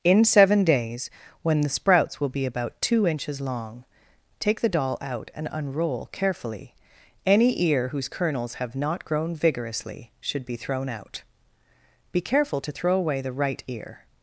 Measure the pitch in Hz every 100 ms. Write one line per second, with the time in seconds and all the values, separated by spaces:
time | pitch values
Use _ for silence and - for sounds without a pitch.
0 | 175 196 226 208 196 208 175 131 117 120
1 | - - - _ 165 156 147 - - 175
2 | - - 143 139 131 123 120 _ - 233
3 | 190 156 - 139 135 123 110 120 - _
4 | _ _ _ _ 208 220 226 170 135 131
5 | 139 120 - - 156 156 143 139 170 123
6 | - - 196 180 117 110 - _ _ _
7 | _ _ - 208 247 - 175 139 123 143
8 | 131 - 175 139 120 - 120 135 147 170
9 | - 151 165 160 165 131 117 110 107 107
10 | 110 _ - 139 123 117 - 131 135 113
11 | - - _ _ _ _ _ _ _ _
12 | _ 175 - 277 285 139 - - 175 185
13 | 165 135 131 127 139 - - 117 - -
14 | _ _